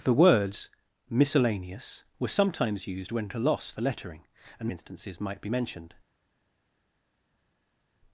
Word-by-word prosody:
The 125 - +4
words 115 - +5 0.4
"Miscellaneous," 115 -8 +1
were - - -2
sometimes 120 - +1
used 95 +1 -7
when 115 -3 -2
at 100 - -11
a - - -4
loss 145 +7 +1
for 110 - -8
lettering, 100 - -4 0.4
and - - -3
instances 95 -1 -9
might 100 -1 -5
be 105 - -6
mentioned. 115 -9 -4
110 Hz, 125 wpm, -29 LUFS, 95-125 Hz, 0.4 s, words